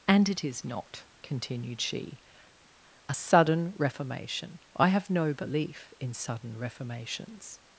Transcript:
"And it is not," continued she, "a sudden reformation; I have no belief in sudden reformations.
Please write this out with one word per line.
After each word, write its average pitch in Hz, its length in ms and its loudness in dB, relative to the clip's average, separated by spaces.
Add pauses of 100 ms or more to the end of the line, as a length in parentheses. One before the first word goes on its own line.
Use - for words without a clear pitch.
"And 196 200 8
it 196 160 -2
is 135 220 -4
not," 120 400 -10 (160)
continued 120 580 -6
she, - 440 -6 (840)
"a 139 60 0
sudden 170 640 4
reformation; - 800 -4 (160)
I 180 140 6
have 190 200 2
no 165 240 2
belief - 680 -4
in 123 120 -4
sudden 113 440 -6
reformations. 120 1040 -8 (180)